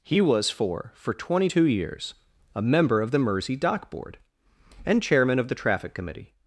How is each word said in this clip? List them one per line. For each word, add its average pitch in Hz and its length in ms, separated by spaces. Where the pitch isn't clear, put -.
He 190 180
was 120 280
for - 460
for - 180
twenty 185 360
two 170 180
years 104 500
a - 80
member 120 400
of 117 100
the 147 60
Mersey 113 380
Dock 170 340
Board, - 280
and 214 180
chairman 131 360
of 123 100
the - 60
Traffic 95 400
Committee. - 400